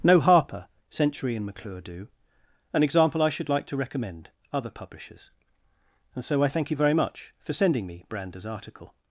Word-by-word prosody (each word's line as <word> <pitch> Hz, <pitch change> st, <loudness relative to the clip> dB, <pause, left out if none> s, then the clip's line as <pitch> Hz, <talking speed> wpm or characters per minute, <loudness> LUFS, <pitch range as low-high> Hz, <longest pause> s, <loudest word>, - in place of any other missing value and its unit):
No 180 Hz, +1 st, +9 dB
Harper, 175 Hz, -1 st, +5 dB, 0.2 s
Century 145 Hz, -5 st, -1 dB
and 105 Hz, -2 st, -5 dB
McClure 100 Hz, -1 st, -10 dB
do; 90 Hz, +2 st, -13 dB, 0.7 s
an -, -, +3 dB
example 160 Hz, +1 st, +4 dB
I 155 Hz, -, +5 dB
should 150 Hz, -, -5 dB
like 140 Hz, 0 st, 0 dB
to 140 Hz, -, -5 dB
recommend 120 Hz, -, -6 dB, 0.2 s
other -, -, -4 dB
publishers. -, -, -16 dB, 0.9 s
And 125 Hz, -1 st, -6 dB
so 145 Hz, -2 st, +1 dB
I -, -, +5 dB
thank 150 Hz, +2 st, -3 dB
you 155 Hz, -, -1 dB
very 150 Hz, 0 st, +4 dB
much 160 Hz, -, -2 dB
for 150 Hz, -, -6 dB
sending 150 Hz, -, +2 dB
me 90 Hz, 0 st, -13 dB
Brander's 95 Hz, -3 st, -9 dB
article. 110 Hz, -1 st, -11 dB
140 Hz, 180 wpm, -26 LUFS, 100-155 Hz, 0.9 s, No